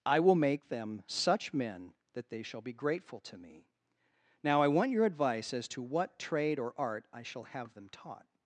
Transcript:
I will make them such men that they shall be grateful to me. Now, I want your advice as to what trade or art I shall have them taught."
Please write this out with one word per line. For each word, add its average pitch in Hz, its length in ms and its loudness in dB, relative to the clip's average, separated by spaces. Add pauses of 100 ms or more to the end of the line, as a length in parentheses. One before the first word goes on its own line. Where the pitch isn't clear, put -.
I 147 140 4
will 185 160 8
make 147 340 2
them 107 380 -6
such - 460 0
men 101 400 -6 (200)
that 123 160 -10
they 113 140 -8
shall 113 180 -12
be 123 120 -10
grateful 143 480 -4
to - 160 -16
me. 85 280 -20 (760)
Now, 147 180 4
I 143 60 6
want 180 240 4
your 220 140 4
advice 139 480 0
as 120 160 -4
to - 120 -8
what 143 360 -2
trade 151 400 0
or 120 200 -4
art 113 360 -4
I 120 100 -14
shall 117 200 -10
have 120 300 -12
them 101 160 -18
taught." 98 360 -16 (200)